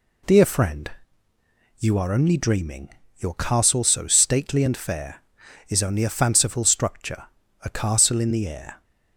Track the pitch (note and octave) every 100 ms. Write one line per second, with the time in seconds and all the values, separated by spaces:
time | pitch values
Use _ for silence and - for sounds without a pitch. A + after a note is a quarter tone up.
0 | _ _ - G3+ F3+ - F#2+ D2+ D2 -
1 | - _ _ _ _ _ _ _ A2 G2+
2 | F#2 G#2+ D#3+ E3 A#2 G2+ D#2+ C2+ C2+ -
3 | - _ F2+ - - A#2+ - B2+ A#2 -
4 | D#2+ - - B2+ - C#3+ C3 A#2+ - D#2+
5 | C#2+ - _ _ - - - G2+ G2 G2+
6 | A2 - A#2+ A2+ A2 B2 A2+ - A2+ -
7 | - - - _ _ _ - - G#2+ A2
8 | - A#2 A#2 A2+ F#2+ C#2+ - - _ _
9 | _